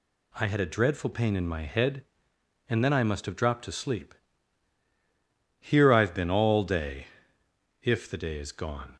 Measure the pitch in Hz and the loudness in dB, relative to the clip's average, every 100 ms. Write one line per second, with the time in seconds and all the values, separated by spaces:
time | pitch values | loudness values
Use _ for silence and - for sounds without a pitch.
0 | _ _ _ - 107 101 90 - 127 147 | _ _ _ -6 -4 -2 -4 0 -2 0
1 | 127 107 113 98 87 80 78 113 131 139 | -6 -2 -2 0 -4 -6 -4 -2 -2 -4
2 | - _ _ _ _ _ _ 113 127 143 | -16 _ _ _ _ _ _ 0 2 2
3 | 113 95 - 90 120 120 - - - 104 | 2 -2 -6 -2 0 0 -8 -10 -6 -8
4 | - - _ _ _ _ _ _ _ _ | -8 -20 _ _ _ _ _ _ _ _
5 | _ _ _ _ _ _ - 147 143 113 | _ _ _ _ _ _ 0 6 8 8
6 | 104 90 87 95 110 107 92 90 71 67 | 4 0 0 2 4 2 2 -2 -4 -10
7 | - - _ _ _ _ _ _ 123 117 | -16 -20 _ _ _ _ _ _ -2 -2
8 | - 90 85 76 73 - 82 71 67 | -4 -8 -8 -8 -10 -10 -10 -8 -14